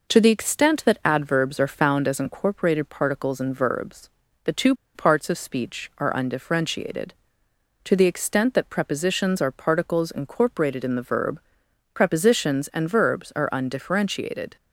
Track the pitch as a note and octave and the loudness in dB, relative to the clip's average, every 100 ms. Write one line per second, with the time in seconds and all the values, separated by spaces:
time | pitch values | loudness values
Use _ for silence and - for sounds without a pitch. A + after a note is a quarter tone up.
0 | _ A3+ A3 A3 - - D4 D#4 - G#3+ | _ 6 6 4 -2 2 2 4 2 2
1 | D#3 D3+ C#3+ C3+ C3+ C#3+ C#3 - D3 C#3+ | 0 0 2 0 0 0 -4 2 2 2
2 | C#3 C3+ C#3 - G3+ G3+ F3 D#3 D3 - | 0 -2 -6 -2 -4 0 0 0 -2 -2
3 | C#3+ C#3 C3+ C3 C3 C3 B2+ - - - | -2 0 -4 -2 -4 0 -2 -2 -6 -14
4 | - _ _ _ - D#3+ C4 C4+ _ - | -20 _ _ _ -6 0 0 0 _ 0
5 | E3+ D3+ - E3+ - C3 A2+ - - _ | 2 2 0 -8 -6 -8 -8 -10 -16 _
6 | C#3+ - B2+ C3 - E3 D#3+ - - - | -4 -4 -4 -8 -4 -4 -2 -6 -8 -10
7 | - _ _ _ _ _ _ _ - F#3+ | -10 _ _ _ _ _ _ _ 0 4
8 | F#3 - - G#3 B3 F#3 - - D#3+ D3 | 4 2 -2 0 2 0 0 -6 -4 -2
9 | F3+ - F#3+ F#3 C#3 - - D#3+ E3+ E3+ | -2 0 -2 0 -2 -2 0 0 0 -2
10 | E3 - C#3+ - A#3+ - D3 C3 B2+ B2 | -2 -6 -10 -2 -2 0 -2 -2 -4 -4
11 | A#2+ A#2 - - _ _ _ _ _ - | -2 -2 -2 -6 _ _ _ _ _ 0
12 | F#3+ D#3+ G#3 A#3+ D#3 C#3 - E3 D#3+ A3 | 2 4 4 4 0 -2 -4 -4 0 2
13 | C#3+ C#3+ - - C#3+ C3+ C3 C3 - F#3+ | 2 0 -6 -4 -2 -2 -4 -6 -2 -2
14 | G3+ - A#2 - E2+ - _ | -2 -4 -6 -8 -10 -14 _